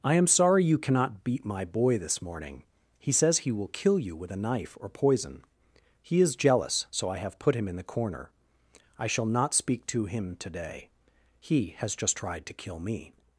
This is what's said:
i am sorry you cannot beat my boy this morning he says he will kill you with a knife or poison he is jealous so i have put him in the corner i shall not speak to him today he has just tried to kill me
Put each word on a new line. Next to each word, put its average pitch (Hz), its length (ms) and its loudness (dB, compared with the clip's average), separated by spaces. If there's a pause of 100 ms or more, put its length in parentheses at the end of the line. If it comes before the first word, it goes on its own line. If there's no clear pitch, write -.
i 147 120 4
am 175 120 6
sorry 180 360 6
you 160 140 4
cannot 131 460 0
beat 123 220 -2
my 98 180 -4
boy 113 340 2
this 82 240 -4
morning 76 420 -10 (340)
he - 140 -4
says 156 280 4
he 131 120 -2
will 104 160 -4
kill 196 320 2
you 92 160 -6
with 87 160 -10
a 95 40 -8
knife 107 440 -4
or 101 100 -10
poison 117 540 0 (580)
he 175 200 2
is 160 140 4
jealous 127 540 2
so - 200 -4
i 92 80 -4
have 95 220 -8
put 135 160 2
him 107 120 -2
in 87 80 -6
the 90 80 -8
corner 90 480 -6 (680)
i 113 60 -2
shall 113 180 -2
not 123 280 2
speak - 340 -2
to 113 180 0
him 92 300 -6
today 82 540 -10 (500)
he 113 380 0
has - 180 -4
just - 220 -2
tried 87 300 -8
to - 60 -14
kill 82 280 -10
me 95 320 -6 (240)